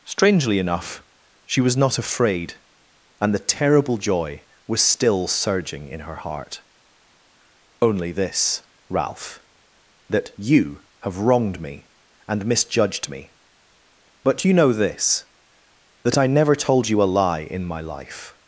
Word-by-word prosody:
Strangely 165 - +3
enough, 85 -2 -5 0.4
she - - +1
was 125 0 +3
not 135 -2 +3
afraid, 105 -7 -1 0.6
and 105 0 +1
the 100 - -1
terrible 145 -4 +2
joy 85 -7 -3 0.2
was - - +3
still 90 -2 +4
surging 85 -8 -2
in 80 +4 -12
her 80 +1 -13
heart. 75 -4 -10 1.2
"Only 100 -7 +1
this, 95 -1 0 0.3
Ralph - - -6 0.7
that - - -2
you 100 - +1 0.2
have 95 -1 -7
wronged 110 -5 +1
me 70 -2 -14 0.4
and 105 -2 -4
misjudged 115 0 +1
me; - - -15 0.9
but 135 0 +1
you 190 - +5
know 155 -8 +5
this 105 -3 +1 0.8
that 120 +3 +1
I 135 -2 +4
never 150 +2 +4
told 130 -5 +1
you 105 -1 +2
a - - +5
lie 95 -4 +1
in 90 +4 -8
my 80 -2 -8
life. 80 0 -13
105 Hz, 135 wpm, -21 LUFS, 85-125 Hz, 1.2 s, you